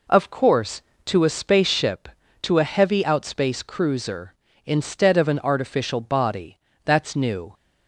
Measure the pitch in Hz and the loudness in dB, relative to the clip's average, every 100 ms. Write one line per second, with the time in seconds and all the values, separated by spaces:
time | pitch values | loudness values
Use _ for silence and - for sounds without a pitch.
0 | - 190 - - 254 131 107 - _ _ | 4 2 2 0 4 4 0 -12 _ _
1 | - 185 160 - - 196 190 - 120 92 | -2 2 2 0 0 2 2 0 -2 -4
2 | - _ _ _ - 165 147 - 196 202 | -14 _ _ _ 0 2 2 2 2 2
3 | 170 151 - - 135 123 - - 165 131 | 0 -2 -4 -4 -2 -4 -10 -4 -2 -2
4 | 117 90 92 _ _ _ - 151 - - | -6 -10 -12 _ _ _ -4 -4 -4 0
5 | 196 180 156 147 135 139 131 135 120 123 | 2 4 2 0 -2 -2 -2 -4 -4 -6
6 | 113 135 117 101 82 _ _ _ - 151 | -2 0 0 -4 -14 _ _ _ 0 0
7 | - 143 127 95 82 _ _ _ | 0 -4 -2 -4 -8 _ _ _